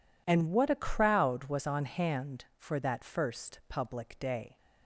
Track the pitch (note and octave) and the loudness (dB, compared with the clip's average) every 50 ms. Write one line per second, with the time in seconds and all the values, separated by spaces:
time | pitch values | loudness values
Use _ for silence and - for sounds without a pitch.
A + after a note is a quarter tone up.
0 | _ _ _ _ _ - E3+ E3+ E3 D#3+ F3 A3+ C#4 C#4+ C#4+ - - - - - | _ _ _ _ _ 2 2 4 4 2 2 2 4 2 0 0 0 -2 2 4
1 | G#3+ G#3+ G#3+ G3+ D#3 C3 B2 B2+ C3+ C3+ C#3+ C#3 - D3 C#3+ D3 C#3+ B2+ - - | 4 6 6 6 4 4 2 -2 -4 -4 -4 -2 -2 -2 -2 -2 -2 -2 -2 -2
2 | F3 E3 D3+ C3 C3 C#3+ C3 A#2+ - _ _ _ - - D#3+ C#3 C3 C3 A#2+ - | 0 0 0 -2 -4 -6 -10 -12 -14 _ _ _ -6 -4 -4 -2 0 -2 -2 -2
3 | - - - - D#3 A#2+ A2+ - - - - - _ _ - D3 B2+ - B2+ A#2+ | -6 -6 -2 -2 -2 -2 -2 -8 -14 -14 -16 -20 _ _ -4 -4 -4 -4 -6 -8
4 | A2+ _ - - - C3 B2+ A#2 A2 - - _ _ _ _ _ _ | -8 _ -12 -6 -4 -4 -4 -4 -6 -12 -18 _ _ _ _ _ _